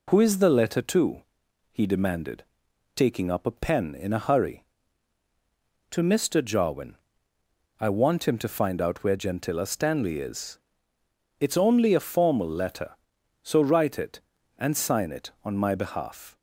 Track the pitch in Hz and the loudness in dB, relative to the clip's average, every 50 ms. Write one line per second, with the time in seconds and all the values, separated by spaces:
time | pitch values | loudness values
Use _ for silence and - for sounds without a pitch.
0 | _ - 180 202 226 220 202 185 202 180 139 117 113 107 - 131 - - - 185 | _ 4 4 6 6 4 4 4 4 6 6 6 4 2 0 -4 -4 0 2 2
1 | 147 87 60 - _ _ _ _ _ _ _ _ _ _ _ - 107 95 98 92 | 2 2 -2 -6 _ _ _ _ _ _ _ _ _ _ _ -2 0 0 0 0
2 | 98 95 90 85 76 65 55 - - _ _ _ _ _ _ _ _ _ _ - | 0 -2 -2 -4 -6 -10 -12 -12 -16 _ _ _ _ _ _ _ _ _ _ 0
3 | 135 117 - - 92 90 90 90 _ 123 - _ - - 165 131 92 76 71 67 | 0 0 2 -2 -2 -2 -2 -2 _ -6 -6 _ -2 -2 0 -2 -2 -4 -8 -8
4 | 80 101 110 113 - - 143 131 98 76 - - _ _ _ _ _ _ _ _ | -6 -4 -4 -2 0 2 2 2 0 -2 -6 -14 _ _ _ _ _ _ _ _
5 | _ _ _ _ _ _ _ _ _ _ _ _ _ _ _ _ _ _ - - | _ _ _ _ _ _ _ _ _ _ _ _ _ _ _ _ _ _ -2 0
6 | 170 175 208 220 - - - 160 135 107 107 104 87 80 71 67 69 58 53 _ | 2 2 2 0 0 0 0 -2 0 0 0 0 0 0 -2 -8 -12 -14 -16 _
7 | _ _ _ _ _ _ _ _ _ _ _ _ _ _ _ _ 113 107 98 104 | _ _ _ _ _ _ _ _ _ _ _ _ _ _ _ _ -2 -2 2 2
8 | 123 151 175 170 - - 123 113 - 107 - - 110 98 90 87 87 87 87 - | 2 2 2 0 -2 -2 -2 -2 -4 -8 -2 -2 -2 -2 0 0 -2 -2 -2 -2
9 | - 104 98 95 - 98 90 87 - - 85 82 98 - - - - 151 160 151 | -2 -2 -2 0 -2 -6 -6 -4 -6 -6 -4 -4 -4 -6 -4 -4 -2 -2 -2 -2
10 | 113 90 78 71 67 64 - - - - - _ _ _ _ _ _ _ _ _ | -2 -4 -4 -6 -8 -8 -10 -12 -14 -14 -16 _ _ _ _ _ _ _ _ _
11 | _ _ _ _ _ _ _ _ 147 139 - 175 185 226 240 240 226 220 185 151 | _ _ _ _ _ _ _ _ -4 0 2 2 4 4 4 4 4 4 4 2
12 | - - - 175 175 170 147 113 87 80 80 87 92 90 - - 82 - - _ | 0 0 2 2 2 4 2 0 -2 -2 -2 -2 -4 -4 -4 -8 -12 -12 -12 _
13 | _ _ _ _ _ _ _ _ _ - - 156 147 135 160 165 156 139 - - | _ _ _ _ _ _ _ _ _ 0 2 2 4 4 4 2 2 0 -2 -6
14 | 82 - - - _ _ _ _ _ _ _ _ 117 143 151 - - - 135 110 | -8 -8 -10 -20 _ _ _ _ _ _ _ _ -4 -2 -2 -2 0 0 0 0
15 | 95 80 69 64 - - _ _ _ 107 101 101 101 101 98 90 98 - - - | 0 -2 -6 -10 -12 -16 _ _ _ -6 -2 -2 0 0 -2 -2 -4 -6 -6 -8
16 | 71 - - - - - _ _ | -8 -8 -14 -18 -20 -20 _ _